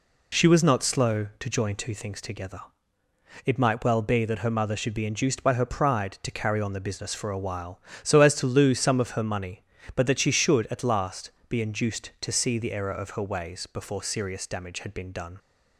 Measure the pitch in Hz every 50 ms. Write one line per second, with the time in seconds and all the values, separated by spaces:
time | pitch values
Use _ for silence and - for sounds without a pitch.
0 | _ _ _ _ _ _ - - - 165 170 165 165 165 131 - - - - 139
1 | 127 117 110 107 104 104 - _ - 117 - - 113 104 104 - - - 104 -
2 | - 104 98 - - - 101 - 98 95 - 90 - - _ _ _ _ _ _
3 | _ _ _ _ _ _ - - _ - 120 131 127 113 107 117 - 123 117 113
4 | 110 104 123 117 113 107 113 107 - 117 117 110 107 104 110 - - 117 104 113
5 | 110 107 110 - 135 135 127 - - 135 127 120 123 - - - 156 143 127 107
6 | 98 98 - - - 127 - - - 110 107 107 104 101 98 98 95 104 95 -
7 | 101 - - - - 107 98 95 95 95 90 90 87 90 92 _ _ - - -
8 | - - - 151 147 147 143 - - 131 123 139 143 135 127 - - 143 131 127
9 | 120 - - 113 110 110 107 101 95 90 92 - _ _ _ _ - - - -
10 | 127 123 135 - - 151 127 - - - 156 120 107 - 120 - - 123 113 101
11 | 92 92 - - - - _ _ _ _ 127 117 110 107 104 - 123 113 - -
12 | - - _ _ - - - - - 131 120 113 110 107 101 104 98 98 92 -
13 | 98 - - 113 104 98 101 90 85 85 95 - - - _ 101 - - 101 95
14 | - - - 113 101 95 92 92 - - - 92 90 90 87 - - 104 - 98
15 | 92 92 95 98 87 85 92 95 _ _ _ _ _ _ _